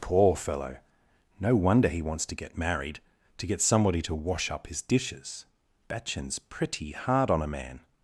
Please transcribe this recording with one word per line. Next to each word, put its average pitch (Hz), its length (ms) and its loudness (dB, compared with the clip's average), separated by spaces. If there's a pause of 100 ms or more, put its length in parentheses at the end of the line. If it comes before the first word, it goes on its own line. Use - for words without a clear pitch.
"Poor 92 340 6
fellow, 69 420 -6 (600)
no 110 160 4
wonder 101 320 6
he 85 140 0
wants 80 240 -4
to - 100 -8
get - 220 -10
married 80 420 -2 (380)
to - 80 -8
get 90 160 -2
somebody 101 400 4
to 80 140 -4
wash 78 340 -4
up 76 160 -8
his - 160 -8
dishes. - 640 -2 (420)
Batchin's - 500 -8
pretty - 540 -8
hard 131 380 0
on 82 120 4
a 76 40 -2
man." 65 340 -10 (240)